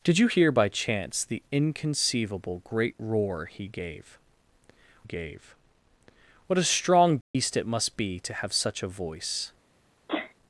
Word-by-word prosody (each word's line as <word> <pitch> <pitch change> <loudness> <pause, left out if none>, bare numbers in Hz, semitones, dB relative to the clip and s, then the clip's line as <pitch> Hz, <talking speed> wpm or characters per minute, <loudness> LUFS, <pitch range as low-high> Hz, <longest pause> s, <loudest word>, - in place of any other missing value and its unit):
Did 175 0 +4
you 240 +3 +7
hear 175 -9 +5
by 105 - +5
chance 100 -1 -2
the - - -6
inconceivable 130 - 0
great 115 +2 -1
roar 105 -7 -2
he 100 - -11
gave 85 -6 -10 1.0
gave? 80 -4 -10 1.1
What 185 0 +1
a 185 - +4
strong 175 -2 +6
beast 130 +1 -2
it - - -1
must 115 -1 0
be 95 -6 -4
to - - -6
have - - -6
such - - +1
a 100 - -4
voice 90 -4 -5
110 Hz, 135 wpm, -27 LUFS, 95-150 Hz, 1.1 s, you